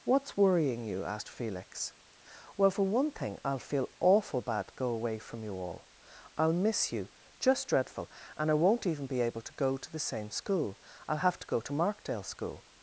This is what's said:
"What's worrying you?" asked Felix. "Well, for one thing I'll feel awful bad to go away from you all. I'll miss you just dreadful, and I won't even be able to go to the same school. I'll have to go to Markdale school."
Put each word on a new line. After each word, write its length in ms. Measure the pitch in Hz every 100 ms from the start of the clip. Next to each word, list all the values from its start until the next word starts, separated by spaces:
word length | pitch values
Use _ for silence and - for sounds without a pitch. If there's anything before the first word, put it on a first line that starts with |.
"What's 320 | - 269 -
worrying 480 | - 196 175 147 120
you?" 200 | 113 95
asked 260 | 82 104 -
Felix. 640 | - 117 92 - - - - - - - - - -
"Well, 140 | 196
for 180 | 190 196
one 240 | 220 302
thing 260 | - 117 98
I'll 160 | 139 135
feel 300 | - 139 - -
awful 420 | 180 208 - 131
bad 280 | 120 110 95
to 40 |
go 160 | - 127
away 280 | 113 113 110
from 240 | - 117
you 120 | 107
all. 320 | 95 90 85 - - - - - -
I'll 160 | 160
miss 400 | 170 202 214 -
you 160 | 113 95 - - -
just 280 | 254 262 -
dreadful, 420 | 143 127 - 87 - - -
and 140 | 156
I 20 |
won't 340 | 151 175 233 190
even 200 | 151 135
be 140 | 127
able 200 | 117 113
to 120 | -
go 240 | - 135 135
to 140 | -
the 80 | 156
same 320 | - 117 104
school. 480 | - - 190 117 - - - -
I'll 100 | 151
have 220 | 180 -
to 80 | -
go 140 | 120
to 120 | -
Markdale 500 | 143 180 208 - 113
school." 420 | 95 - 95 76 - -